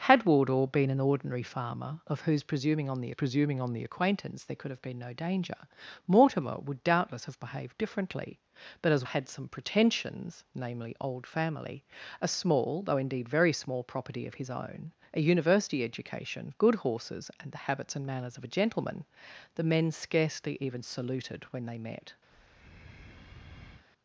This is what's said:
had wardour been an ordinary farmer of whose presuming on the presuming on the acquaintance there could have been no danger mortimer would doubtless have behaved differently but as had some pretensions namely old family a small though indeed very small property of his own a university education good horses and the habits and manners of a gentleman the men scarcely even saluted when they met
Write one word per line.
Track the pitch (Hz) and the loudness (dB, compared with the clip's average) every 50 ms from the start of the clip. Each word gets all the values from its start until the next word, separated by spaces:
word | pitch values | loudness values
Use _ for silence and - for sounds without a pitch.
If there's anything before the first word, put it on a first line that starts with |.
| - | 10
had | - 262 254 220 | 8 8 8 10
wardour | 185 151 139 135 135 131 131 135 | 6 6 6 6 4 4 2 2
been | 131 - 147 139 135 | 2 4 2 2 4
an | 135 135 | 2 2
ordinary | 135 139 139 135 139 139 127 123 120 | 4 2 2 2 0 -4 -4 -4 -6
farmer | - - 131 123 120 127 120 123 127 151 160 _ | -6 -6 -6 -6 -4 -6 -6 -6 -8 -10 -10 _
of | - 151 - | -4 -4 -2
whose | - 170 156 147 | 2 2 2 2
presuming | - - 156 139 127 151 156 156 143 135 | 0 -2 -4 0 2 0 0 0 0 -2
on | 131 127 | -2 -4
the | 120 123 | -4 -6
presuming | 123 - 147 131 120 143 147 147 143 131 | -4 -2 -2 0 2 2 2 2 0 -2
on | 127 123 120 | -2 -2 -4
the | 110 - | -4 -6
acquaintance | - - - 180 196 202 - - - - 127 - | -8 -2 0 2 2 2 0 -4 -10 -10 -10 -10
there | - 135 | -12 -12
could | - - 143 | -10 -8 -10
have | 131 - | -10 -8
been | - 131 123 | -10 -10 -10
no | 120 120 120 120 | -8 -10 -10 -10
danger | - 160 170 190 190 175 - - - - _ _ - - - - - _ | -6 -4 -2 -2 -2 -2 -4 -8 -12 -14 _ _ -20 -18 -18 -18 -12 _
mortimer | - 180 220 262 269 - 185 139 120 123 - | 8 10 10 10 10 8 0 -4 -2 -6 -6
would | - 139 139 127 _ | -6 -8 -8 -2 _
doubtless | 175 170 175 - - - 117 - | 4 4 4 4 0 -6 -10 -10
have | - 131 _ | -12 -12 _
behaved | 127 123 - 143 131 123 - | -12 -10 -10 -10 -10 -10 -6
differently | - 220 202 - 208 190 - - - - - - _ _ _ _ - - - - _ | -6 -6 -4 -2 -6 -6 -4 -6 -6 -6 -8 -12 _ _ _ _ -20 -20 -20 -16 _
but | - 170 | 4 4
as | 151 139 123 | 4 4 2
had | - - 147 131 | 0 -2 -2 -2
some | - - - 131 | -2 -12 -12 -12
pretensions | 131 - - - - - 208 226 233 - - - - - - - - - - - _ _ | -12 -12 -10 -10 0 4 6 6 6 4 2 -6 -6 -8 -8 -10 -10 -10 -14 -20 _ _
namely | 131 127 120 120 120 117 117 123 _ | -8 -6 -6 -6 -8 -8 -10 -8 _
old | - 135 127 123 120 | -6 -6 -6 -6 -12
family | - - 160 160 165 151 127 123 - - - _ _ - - - - - - | -6 -4 -2 -2 -2 -4 -6 -8 -10 -10 -12 _ _ -20 -18 -16 -16 -6 -4
a | - | -4
small | - - - - 180 151 131 - 117 139 175 | -4 -2 0 2 4 4 4 2 0 -4 -4
though | 202 - 147 | -2 -2 0
indeed | 135 135 131 135 127 117 117 | 0 0 -2 -4 -6 -4 0
very | 139 156 175 170 143 | 2 4 4 4 4
small | - - - 127 127 120 | 0 -4 -6 -6 -6 -6
property | - - 131 - - 123 123 120 | -6 -8 -8 -8 -6 -8 -8 -8
of | 117 - | -8 -8
his | - 135 127 | -8 -8 -6
own | 123 - - - - - - 165 _ _ _ _ - | -6 -6 -8 -8 -10 -12 -14 -14 _ _ _ _ -2
a | - | 2
university | 151 160 175 170 147 165 185 208 - - - 135 117 | 4 4 4 4 6 6 6 6 4 0 -2 -2 -2
education | 117 - - - - - 117 123 - - - 117 147 139 | -4 -6 -10 -10 -10 -10 -10 -8 -10 -10 -10 -10 -12 0
good | _ 202 - 233 | _ 4 4 4
horses | 196 - 131 110 113 - - - 87 - - - _ | 4 0 -2 -2 -2 -6 -8 -10 -10 -10 -12 -16 _
and | - 135 | -16 -14
the | - - | -14 -8
habits | - - 135 135 139 - - | -4 -4 -4 -4 -4 -8 -6
and | 147 139 | -6 -6
manners | 135 131 131 123 123 - | -4 -6 -6 -8 -8 -12
of | - 123 | -12 -14
a | 117 - | -4 0
gentleman | 180 202 226 - 175 - - - - - _ _ - - - - - - _ _ | 0 0 2 0 -2 -4 -4 -6 -8 -12 _ _ -20 -20 -20 -20 -20 -20 _ _
the | - 165 | -2 2
men | 160 160 160 165 165 | 4 4 4 4 2
scarcely | 156 - - - - 165 160 156 - - - 151 147 - | 0 -4 -6 0 2 2 2 2 -2 -6 -6 -6 -6 -4
even | 143 131 123 123 | -6 -6 -6 -8
saluted | 120 - - - 123 123 131 131 - - - - - - | -10 -8 -8 -6 -4 -4 -4 -4 -6 -8 -12 -12 -12 -10
when | - 127 120 | -8 -8 -8
they | 117 117 | -8 -8
met | 117 113 113 - - - - - _ _ _ _ - - _ - - - - - - - - - - - - - - - - - - - - - - - - - - _ _ _ _ | -10 -10 -10 -10 -12 -14 -18 -20 _ _ _ _ -20 -20 _ -20 -20 -20 -20 -20 -20 -20 -20 -20 -18 -20 -20 -20 -20 -20 -20 -20 -20 -20 -20 -20 -20 -20 -20 -20 -20 _ _ _ _